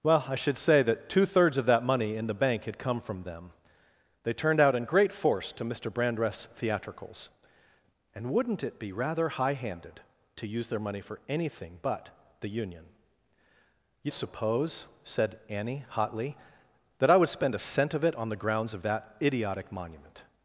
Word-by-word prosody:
"Well, 155 -3 +5
I 135 - -2
should 140 0 0
say 150 -1 +7
that 115 -2 -1
two 195 0 +6
thirds 180 -6 +5
of 130 -3 0
that 120 -1 +6
money 120 -4 +1
in 110 0 -4
the 110 - -2
bank 120 +1 +1
had 110 -3 -8
come 125 -2 -2
from 100 -5 -8
them. 90 0 -12 0.7
They 115 - -1
turned 155 +4 +2
out 140 -3 +8
in 120 -1 -2
great 195 - +5
force 200 -1 0
to - - -7
Mister 115 -1 -5
Brandreth's 115 -1 -1
theatricals. 115 -3 -6 0.9
And 120 +5 -7
wouldn't 235 - 0
it - - -6
be 105 -3 -8
rather 160 - -1
high 135 -1 0
handed 110 -11 -9 0.4
to 110 - -7
use 115 +2 -4
their 115 -2 -3
money 100 -1 -5
for 105 - -12
anything 140 - -5
but - - -3 0.3
the 105 - -7
Union?" 95 -7 -7 1.1
"You 145 - -4
suppose," 130 +2 -1 0.2
said 110 0 -1
Annie 120 +7 -5
hotly, 115 +5 -3 0.6
"that - - +6
I - - +11
would - - +6
spend - - 0
a - - -3
cent 140 +3 +3
of 155 0 -2
it 165 -1 +3
on 115 -1 -5
the 105 -3 -6
grounds 110 +1 -1
of 100 - -9
that 110 +1 -3
idiotic 110 -9 -1
monument? 85 -6 -13
115 Hz, 185 wpm, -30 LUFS, 105-140 Hz, 1.1 s, I